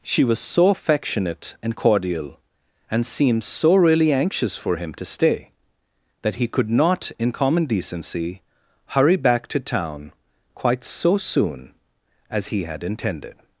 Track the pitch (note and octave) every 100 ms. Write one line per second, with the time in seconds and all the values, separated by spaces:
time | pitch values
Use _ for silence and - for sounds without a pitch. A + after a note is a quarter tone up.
0 | - - B2 A2+ - - F#3 G3 - D3
1 | - A2 F2+ E2 - - A#2 A2+ A#2+ G#2
2 | F#2 E2+ C#2+ - _ _ _ _ _ A2+
3 | A#2+ - C#3 A2+ - - D#3+ F#3+ E3+ D#3+
4 | D#3+ C3+ E3+ - A2+ - G2+ E2+ E2+ -
5 | F#2 - D#3+ A#2 - _ _ _ _ _
6 | _ _ G#2+ A2+ A#2+ C3 A2 A#2 E3 F3+
7 | - - A#2+ - C3+ E3+ D3+ G#2 - F2
8 | - E2+ E2 F#2 _ _ _ _ _ C3+
9 | C#3+ F3+ B2+ A#2+ - C#3 - A#2+ E2 D2+
10 | D2 _ _ _ _ - B2 B2+ - -
11 | F3 G3 - - F#2+ C2 C2 _ _ _
12 | _ _ _ G#2+ - G#2 E2 D#2 F2 G#2+
13 | A2+ D#2+ A#1 - _ _